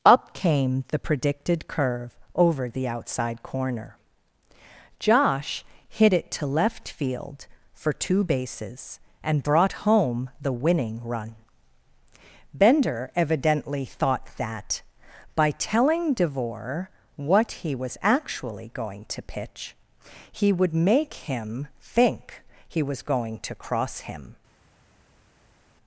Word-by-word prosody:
Up - - +8
came 135 -6 +1
the 150 - -1
predicted 145 +3 -1
curve 120 -4 -2 0.2
over 165 -8 +4
the 130 +2 -4
outside 115 0 -4
corner. 130 -4 -5 1.0
"Josh" 135 +2 +3 0.2
hit 215 -1 +5
it 180 -2 +1
to 145 - -2
left 165 +12 0
field 135 0 -6 0.3
for 155 - -1
two 190 +6 +1
bases, 130 -5 -4 0.2
and 150 -3 0
brought 165 +8 +3
home 130 - +3
the 140 -2 -1
winning 120 -5 0
run. 115 -1 -6 1.2
Bender 200 - +4
evidently 155 -4 +1
thought 130 0 -1
that, 110 -3 -4 0.5
by 155 -1 +4
telling 295 - +2
Devore 135 - -3 0.3
what 190 +11 +3
he 150 -5 -4
was 130 0 -6
actually 255 +10 0
going - - -7
to - - -6
pitch, - - -10 0.6
he 205 -1 +3
would 180 -2 +2
make 220 - +3
him 125 0 -6
think 245 +1 +1 0.3
he 160 - -1
was 140 -2 -3
going 115 -3 -2
to - - -7
cross - - -3
him. - - -12
145 Hz, 115 wpm, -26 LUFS, 125-175 Hz, 1.2 s, Up